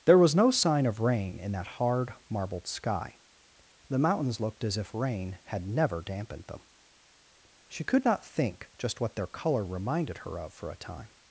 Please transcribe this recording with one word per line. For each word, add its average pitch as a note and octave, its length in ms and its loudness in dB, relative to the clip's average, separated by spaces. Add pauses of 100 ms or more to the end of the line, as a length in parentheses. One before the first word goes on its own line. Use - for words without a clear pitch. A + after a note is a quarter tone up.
There F3+ 120 10
was E3 180 8
no G#3+ 140 6
sign D3+ 380 2
of G#2+ 120 -2
rain A2 380 2
in G2+ 140 -6
that G2 260 -6
hard, B2 360 0 (140)
marbled G2 380 -4
sky. - 520 -4 (720)
The C3 120 0
mountains D#3 400 0
looked A2 240 -4
as G#2 120 -2
if G#2 200 -6
rain G2+ 500 -4
had F#2 220 -6
never A2 340 0
dampened F#2+ 460 -10
them. - 140 -12 (1040)
She - 160 -10
could B3+ 200 2
not A3+ 220 0
think - 520 -4
just - 220 -4
what A#2 160 -4
their F#2+ 120 -4
color C3+ 360 -2
reminded G2+ 560 -4
her - 200 -10
of D#2 140 -10
for - 180 -10
a - 40 -10
time. - 340 -14 (220)